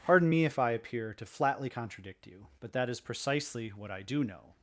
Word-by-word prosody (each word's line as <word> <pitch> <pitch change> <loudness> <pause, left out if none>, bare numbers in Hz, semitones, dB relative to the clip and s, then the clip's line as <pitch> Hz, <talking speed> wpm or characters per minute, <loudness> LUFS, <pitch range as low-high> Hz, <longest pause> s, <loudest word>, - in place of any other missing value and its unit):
'Pardon 175 -1 +8
me 160 0 +6
if 150 - 0
I 120 -2 +5
appear 115 -1 -4
to - - -12
flatly 140 -1 0
contradict 95 -6 -9
you, 95 +3 -20
but 115 - -13
that 125 -1 +1
is 120 -1 -4
precisely 120 -2 -2
what 105 +1 -13
I 95 0 -8
do 140 +9 0
know. 100 - -10
120 Hz, 220 wpm, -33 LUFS, 105-140 Hz, -, Pardon